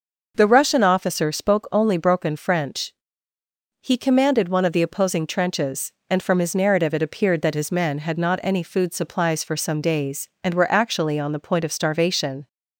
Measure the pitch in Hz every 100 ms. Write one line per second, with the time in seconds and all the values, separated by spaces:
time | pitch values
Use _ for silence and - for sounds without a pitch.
0 | _ _ _ - 208 240 294 277 196 185
1 | 180 - 156 - - 208 - 208 220 175
2 | 180 180 165 151 - 175 139 - - _
3 | _ _ _ _ _ _ _ _ - 247
4 | 262 262 269 254 180 185 185 170 165 -
5 | 190 170 160 - 180 - 139 135 - _
6 | _ 185 - 180 175 190 196 190 160 151
7 | 156 - 202 165 160 147 151 175 165 143
8 | 156 160 170 185 - 190 170 190 180 -
9 | - - 170 156 - 156 - 151 160 156
10 | 139 143 - _ 185 175 175 202 233 -
11 | 156 147 147 147 - 175 165 - 156 156
12 | 170 - 143 135 143 _ _